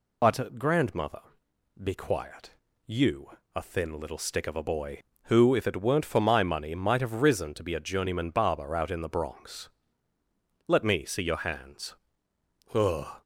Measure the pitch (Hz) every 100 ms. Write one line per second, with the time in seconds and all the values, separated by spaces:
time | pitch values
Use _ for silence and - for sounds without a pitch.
0 | _ _ 117 107 123 123 135 170 120 80
1 | 73 - - _ _ _ _ - 95 92
2 | - 82 - - - _ _ _ - 113
3 | 131 71 69 - _ 82 - - 82 78
4 | 78 78 - 87 82 80 78 80 71 71
5 | _ _ - 117 120 123 101 92 107 147
6 | - 117 107 117 92 78 76 85 98 127
7 | 127 110 151 101 78 73 82 80 76 95
8 | 92 87 85 95 104 76 71 82 80 87
9 | 80 87 76 - - - - _ _ _
10 | _ _ _ _ _ _ - 170 107 92
11 | - - 85 80 87 71 67 - - -
12 | _ _ _ _ _ _ _ 113 101 78
13 | 69 -